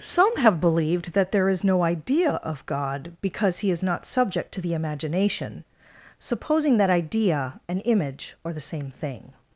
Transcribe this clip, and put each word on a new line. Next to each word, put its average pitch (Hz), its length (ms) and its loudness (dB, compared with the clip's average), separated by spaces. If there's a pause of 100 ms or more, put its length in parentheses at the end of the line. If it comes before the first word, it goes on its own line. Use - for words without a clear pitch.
Some 427 340 4
have 220 220 6
believed 165 540 2
that 190 180 2
there 190 160 2
is 190 160 0
no 185 200 4
idea 175 580 0
of 151 240 -6
God 139 460 -6 (100)
because 190 380 0
he 202 100 0
is 175 140 0
not 185 200 -2
subject - 500 -2
to 185 80 -6
the 165 120 -2
imagination, 156 880 -2 (540)
supposing 302 600 0
that 196 120 4
idea 165 800 0
and 185 160 -4
image 156 580 -2
are 165 80 -6
the 151 100 -8
same 143 280 -8
thing. 135 440 -8 (220)